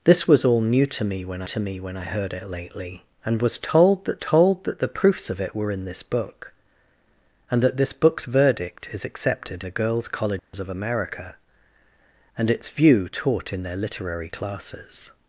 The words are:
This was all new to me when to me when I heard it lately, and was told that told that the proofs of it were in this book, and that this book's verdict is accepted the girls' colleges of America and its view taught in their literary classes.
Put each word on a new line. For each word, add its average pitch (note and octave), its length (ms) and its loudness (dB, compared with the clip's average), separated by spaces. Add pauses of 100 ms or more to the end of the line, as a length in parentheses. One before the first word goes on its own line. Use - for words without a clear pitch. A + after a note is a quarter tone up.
This - 240 6
was D3 160 6
all A#2+ 180 4
new B2 260 2
to - 160 -4
me F#2+ 220 -4
when F#2 180 -8
to F#2 160 -6
me F#2+ 220 -4
when F#2 180 -8
I F2+ 80 -8
heard F#2+ 280 -4
it F#2+ 160 -10
lately, F2+ 560 -10 (200)
and A2+ 160 0
was A#2+ 180 0
told F#3 460 4
that - 160 -4
told F3+ 480 4
that - 160 -4
the B2+ 80 0
proofs - 420 0
of F#2 100 -4
it F#2+ 140 -4
were G#2 160 -2
in F#2+ 140 -4
this F#2 180 -8
book, - 500 -6 (1000)
and B2 100 2
that B2+ 140 2
this C3+ 160 0
book's - 320 2
verdict B2+ 680 0
is G2+ 120 -6
accepted - 600 -4
the F#2 80 -8
girls' A2+ 380 -2
colleges G2 520 -6
of F2+ 80 -6
America F#2+ 680 -6 (1000)
and A2+ 140 0
its - 200 -2
view C3 380 6
taught - 440 -2
in F#2 120 -6
their F2+ 120 -6
literary F2 540 -6
classes. - 800 -10 (180)